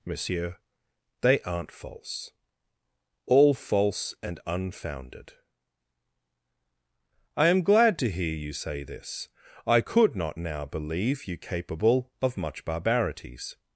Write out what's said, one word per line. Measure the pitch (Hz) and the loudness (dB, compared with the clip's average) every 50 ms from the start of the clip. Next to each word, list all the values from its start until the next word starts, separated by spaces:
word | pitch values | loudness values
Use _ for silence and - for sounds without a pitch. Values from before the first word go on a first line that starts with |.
| _ | _
"Monsieur, | 87 80 - - - 92 85 85 85 87 _ _ _ _ _ _ _ _ _ _ _ _ _ | -6 -6 -4 -4 -4 -2 -2 -2 -4 -6 _ _ _ _ _ _ _ _ _ _ _ _ _
they | - 123 139 - | 2 4 4 2
aren't | - 90 87 87 80 - | 0 -4 -4 -4 -4 -8
false; | - - - 71 - - _ - - - - - _ _ _ _ _ _ _ _ _ _ _ _ _ _ _ _ _ _ _ | -12 -14 -14 -14 -14 -14 _ -14 -14 -12 -14 -16 _ _ _ _ _ _ _ _ _ _ _ _ _ _ _ _ _ _ _
all | - 127 135 147 147 139 | 4 6 8 8 8 6
false | - - - 110 101 101 104 98 - - - - _ | 0 -2 0 2 2 2 2 0 -2 -10 -10 -10 _
and | - 87 87 - _ | -8 -8 -8 -6 _
unfounded." | 85 85 92 92 92 90 - - 82 71 67 65 64 - - - - - _ _ _ _ _ _ _ _ _ _ _ _ _ _ _ _ _ _ _ _ _ _ _ _ _ _ _ _ _ _ _ _ _ _ _ _ _ _ _ _ | -4 -4 -2 -4 -6 -8 -8 -8 -8 -8 -8 -10 -14 -16 -18 -18 -20 -20 _ _ _ _ _ _ _ _ _ _ _ _ _ _ _ _ _ _ _ _ _ _ _ _ _ _ _ _ _ _ _ _ _ _ _ _ _ _ _ _
"I | 151 151 | 2 2
am | 170 180 190 | 4 4 4
glad | 165 196 208 220 233 226 185 - | 4 6 6 6 6 4 4 2
to | 131 107 | 0 0
hear | 85 90 87 80 80 | 0 0 0 0 -2
you | 78 76 73 73 | -2 -4 -6 -8
say | - - 80 76 71 71 | -6 -6 -6 -6 -6 -6
this. | 67 67 - - - - - - _ _ _ _ - - - _ | -8 -10 -12 -10 -12 -12 -12 -12 _ _ _ _ -20 -20 -10 _
I | - 117 120 | 2 2 2
could | - - - 233 226 180 123 | 2 2 4 4 4 4 4
not | 98 85 76 - | -2 -4 -4 -4
now | 82 85 82 78 73 73 | -6 -6 -4 -4 -4 -6
believe | 71 - 80 76 76 80 87 101 123 139 139 - | -4 -4 -6 -4 -2 -2 0 0 0 -2 -4 -6
you | - 87 | -8 -10
capable | 80 - - 95 87 87 - 85 80 101 113 123 131 127 _ _ _ | -8 -6 -6 -6 -6 -4 -6 -4 2 4 4 4 4 0 _ _ _
of | - 131 - | -2 -2 -2
much | 98 85 76 - - | -2 -4 -4 -6 -6
barbarities." | _ - 80 82 98 113 120 123 104 80 69 - - - 60 - - - - _ _ _ _ | _ -4 -4 -2 0 0 2 2 0 -2 -4 -8 -14 -14 -14 -12 -14 -14 -16 _ _ _ _